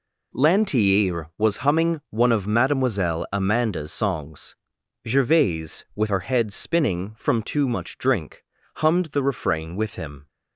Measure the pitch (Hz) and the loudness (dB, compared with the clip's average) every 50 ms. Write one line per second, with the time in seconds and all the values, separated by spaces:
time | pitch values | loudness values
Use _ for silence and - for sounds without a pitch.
0 | _ _ _ _ _ _ - - 135 156 180 208 220 - - 123 104 98 98 104 | _ _ _ _ _ _ -2 2 2 4 4 4 2 2 2 2 4 4 4 4
1 | 104 92 87 85 78 - _ - 107 110 - - - 139 151 160 165 170 170 156 | 2 2 -2 -4 -6 -8 _ 0 0 0 2 2 0 2 2 2 2 2 0 -2
2 | _ _ - 107 120 123 117 107 92 101 107 117 127 139 143 135 131 123 101 101 | _ _ 0 2 2 4 4 0 0 0 0 0 2 2 0 0 0 0 0 0
3 | 92 85 82 82 - - - 101 95 98 107 120 120 113 90 80 76 78 - - | 0 0 0 -2 -4 -4 -2 0 0 2 2 2 0 0 -2 -2 -4 -4 -2 -2
4 | 113 101 87 78 73 78 78 - - - - _ _ _ _ _ _ _ _ _ | 0 0 0 -2 -6 -8 -10 -10 -12 -12 -14 _ _ _ _ _ _ _ _ _
5 | _ 117 117 139 127 117 160 165 135 95 82 80 80 78 - - - _ - 101 | _ 0 0 0 2 4 2 2 4 2 0 -4 -6 -6 -8 -8 -10 _ -2 -2
6 | 107 104 101 92 - - 131 123 113 104 - - - - - 170 151 110 90 87 | 0 0 0 -2 -2 0 0 0 0 0 -4 -6 -4 0 0 2 2 2 0 -2
7 | 92 104 110 - - - 143 - - - - 147 143 127 117 95 85 - - _ | -4 -6 -10 -4 -2 0 0 0 -2 -2 -4 -2 -2 0 -2 -4 -4 -8 -12 _
8 | - 131 127 90 78 - - - _ _ _ _ _ _ _ - - 156 170 180 | 0 0 0 0 -2 -8 -16 -20 _ _ _ _ _ _ _ 0 0 2 2 2
9 | 175 151 - 143 131 135 127 - - 98 82 80 80 82 85 98 107 - - - | 0 0 -2 0 0 0 -2 0 0 0 0 0 -2 -6 -2 -2 -2 -2 -2 -8
10 | 82 71 73 69 69 _ _ _ _ _ _ | -8 -8 -8 -12 -16 _ _ _ _ _ _